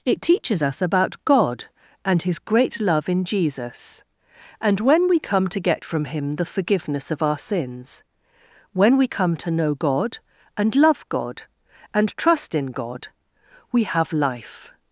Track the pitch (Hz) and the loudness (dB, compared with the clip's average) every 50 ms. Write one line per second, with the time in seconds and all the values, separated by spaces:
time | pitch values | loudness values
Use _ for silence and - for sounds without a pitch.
0 | _ 254 240 - - - 339 - - - 220 160 151 139 135 - 185 170 196 185 | _ 0 0 0 2 2 2 2 2 -4 -2 0 0 -2 -2 -2 -2 0 2 2
1 | 190 - - - _ - 285 247 180 123 123 - - - _ _ _ _ _ _ | 0 0 -4 -8 _ 2 4 4 4 2 -2 -6 -12 -20 _ _ _ _ _ _
2 | _ 190 185 170 - 180 170 - _ - 214 233 262 - - - 214 196 165 151 | _ 0 0 2 2 -2 -4 -4 _ 0 2 2 2 0 -2 -4 0 0 0 0
3 | 151 - 180 185 185 - 220 196 175 151 - - 120 120 - - - - - - | 0 0 -2 -2 0 -2 -2 0 0 0 -2 -4 -10 -10 -10 -14 -16 -16 -18 -20
4 | _ _ _ _ _ _ _ - - - - _ - 214 202 185 220 254 302 339 | _ _ _ _ _ _ _ -20 -20 -20 -14 _ 0 0 0 2 4 4 4 4
5 | 359 359 359 311 - - - 190 190 180 - 196 175 185 160 - - - - 156 | 4 4 2 2 2 0 0 0 0 0 -2 -2 0 0 0 0 -4 -4 -4 -4
6 | 151 123 147 151 143 143 147 143 135 - - 202 175 - 208 180 - - 143 139 | -4 -4 -4 -4 -4 -4 -2 -2 -4 -2 -2 -6 0 0 0 0 0 -4 -4 -4
7 | - - 160 - 160 147 151 147 - - 214 180 139 123 123 123 127 - - - | -4 -6 -4 -2 0 0 0 -2 -4 -4 -4 -4 -4 -4 -8 -12 -14 -16 -18 -18
8 | _ _ _ _ _ _ _ _ _ _ _ _ _ _ _ 180 196 226 269 262 | _ _ _ _ _ _ _ _ _ _ _ _ _ _ _ 4 4 6 6 4
9 | 269 254 - - 190 175 170 - - 180 165 160 160 151 147 143 - 147 131 139 | 2 0 0 -2 0 0 0 -2 -2 -2 0 0 0 0 0 0 0 0 0 0
10 | 196 240 - - _ _ _ _ _ _ _ - 208 220 - 269 302 320 302 - | -2 -4 -6 -12 _ _ _ _ _ _ _ -2 -2 2 4 6 6 6 4 2
11 | - _ - 127 123 120 123 - - _ _ _ _ _ _ - - _ - 208 | -4 _ -4 -4 -4 -6 -10 -14 -18 _ _ _ _ _ _ -20 -20 _ 0 0
12 | 214 208 - - - 330 339 302 - - - 151 139 131 120 - 117 120 127 135 | 0 0 -2 0 2 2 2 2 0 -4 -4 -4 -4 -4 -6 -6 -8 -8 -8 -12
13 | - - _ _ _ _ _ _ _ _ - - _ _ - 240 214 - - 170 | -14 -16 _ _ _ _ _ _ _ _ -20 -20 _ _ 0 0 0 2 0 0
14 | 160 - 165 151 147 135 123 120 - - - - - - _ _ _ _ | 0 0 0 0 0 0 -2 -6 -14 -18 -20 -20 -20 -20 _ _ _ _